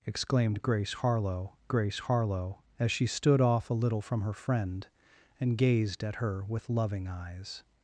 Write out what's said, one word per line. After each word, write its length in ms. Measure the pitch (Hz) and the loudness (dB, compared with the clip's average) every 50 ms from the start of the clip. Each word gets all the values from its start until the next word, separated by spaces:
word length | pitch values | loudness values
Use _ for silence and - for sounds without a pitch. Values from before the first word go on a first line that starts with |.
| _ | _
exclaimed 560 | - 107 - - - 135 127 117 110 104 104 | -8 -8 -8 -4 0 2 2 2 2 0 0
Grace 320 | - 131 117 104 101 - - | 0 0 0 0 0 -2 -4
Harlowe 580 | - - 123 117 113 101 95 92 92 92 98 _ _ _ | -2 0 2 2 2 0 0 -2 -4 -6 -8 _ _ _
Grace 320 | _ - 120 104 101 - - | _ 0 2 2 0 -2 -4
Harlowe, 580 | - - 123 120 113 104 95 92 90 92 98 - _ _ _ - | -2 0 2 2 2 2 0 -2 -2 -6 -8 -12 _ _ _ -2
as 100 | 117 110 | -2 0
she 160 | - - 127 | 2 0 0
stood 360 | 117 - - - 151 143 131 | -2 -2 2 4 4 6 6
off 280 | 127 120 117 117 - - | 6 4 4 2 0 -2
a 40 | 120 | 0
little 280 | 113 120 120 113 107 | 0 2 0 0 -2
from 200 | - - 123 110 | -2 -2 -2 -2
her 120 | 98 107 | -2 -2
friend 540 | 101 - - - 127 117 101 92 92 92 92 - _ _ _ _ - - _ _ _ _ | -4 -4 -2 0 0 0 0 -2 -6 -8 -10 -12 _ _ _ _ -20 -20 _ _ _ _
and 180 | 131 123 120 110 | 0 0 2 4
gazed 460 | 127 127 120 113 110 101 92 _ 110 | 4 4 4 4 2 0 -2 _ -6
at 120 | 107 104 | -6 -4
her 280 | - 123 107 95 98 98 98 | -4 -4 -4 -2 -4 -4 -4
with 200 | 113 110 - - | -6 -6 -4 -2
loving 400 | 117 113 113 101 101 98 92 92 | 0 0 0 0 -2 -4 -6 -6
eyes. 560 | 90 90 90 87 87 90 92 - - - _ _ _ _ | -8 -8 -10 -10 -12 -12 -12 -14 -14 -16 _ _ _ _